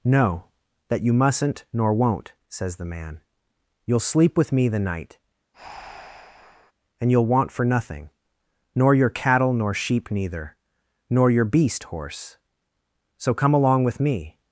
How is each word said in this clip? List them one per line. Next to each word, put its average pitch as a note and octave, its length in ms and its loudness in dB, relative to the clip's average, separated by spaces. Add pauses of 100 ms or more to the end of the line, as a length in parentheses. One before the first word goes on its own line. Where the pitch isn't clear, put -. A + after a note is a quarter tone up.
"No, A#2+ 420 0 (420)
that A#2 140 -2
you A#2 120 0
mustn't C3+ 580 0
nor A2 220 0
won't A2 400 -2 (160)
(says F#2 280 -8
the F2 120 -10
man), D#2+ 320 -12 (640)
you'll A#2+ 140 0
sleep D#3+ 360 2
with D#3+ 160 0
me C3 160 0
the G#2+ 120 -2
night, F2 400 -6 (1800)
and A#2+ 100 0
you'll A#2+ 160 4
want B2 240 0
for B2 160 -2
nothing, A2 440 -4 (640)
nor C3 180 4
your C3+ 160 4
cattle B2+ 460 2
nor G#2 180 0
sheep - 380 -4
neither, F2 460 -6 (520)
nor B2 220 4
your A#2 140 2
BEAST C#3 400 0
(HORSE); - 520 -12 (800)
so - 160 -2
come C#3+ 220 2
along C3 280 4
with B2 160 -2
me." A2 380 -4 (140)